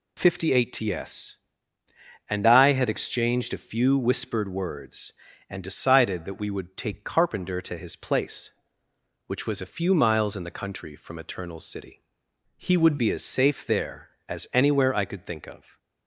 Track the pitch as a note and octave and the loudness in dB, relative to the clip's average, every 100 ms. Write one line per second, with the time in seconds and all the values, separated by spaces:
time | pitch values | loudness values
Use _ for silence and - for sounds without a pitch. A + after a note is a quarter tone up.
0 | _ - F3 - E3 B2+ A#2+ - G#2+ E2 | _ 2 2 2 2 2 0 -2 -2 -2
1 | C#2 - - - _ _ _ _ _ _ | -6 -8 -10 -16 _ _ _ _ _ _
2 | - - - G#2 A2 B2 C#3 C3+ A#2 - | -20 -20 -6 2 6 8 6 4 0 -2
3 | - - A#2 B2 A#2+ F#2 - A2+ B2+ C#3 | -2 0 2 0 -2 -8 -6 0 2 2
4 | A#2+ B2 - A2+ G2+ F#2 F2+ D2 C2+ - | 2 0 0 -4 -2 -4 -4 -6 -10 -10
5 | - _ - - _ F#2+ F#2+ - C3+ C3 | -10 _ -20 -20 _ -8 -6 -2 4 4
6 | A2+ F2+ F2 G2 G#2 G2 F2+ - A#2+ - | 4 -2 -6 -6 -4 -4 -6 -6 -6 -6
7 | - - E3+ G2+ F2+ F2+ - E2+ E2+ - | -2 0 0 -2 -4 -6 -6 -8 -8 -10
8 | - C#3 D2+ - - _ _ _ _ _ | 0 0 0 -8 -8 _ _ _ _ _
9 | _ _ _ G2 - G#2 F#2 - E3+ F#3 | _ _ _ -6 -4 -6 -8 -2 2 4
10 | A2+ A2 G#2+ G2 E2+ - G2+ F#2+ D#2+ D2 | 4 4 2 -2 -8 -6 -8 -8 -12 -14
11 | - E2+ D#2+ - F2+ E2 - E2 C#2 - | -10 -10 -10 -8 -8 -8 -8 -8 -10 -20
12 | _ _ _ _ _ _ - F3+ D#3+ C#3+ | _ _ _ _ _ _ 0 4 4 4
13 | A2+ E2 - - C3+ D3 - G#2 D#2+ D#2 | 0 0 -2 2 2 2 0 0 0 -10
14 | - _ - F2+ - B2+ C#3+ C#3+ C3 G#2 | -20 _ -10 -8 -2 2 4 4 2 0
15 | G2 G2 - D#2+ - - _ _ _ _ | -2 -6 -8 -10 -10 -16 _ _ _ _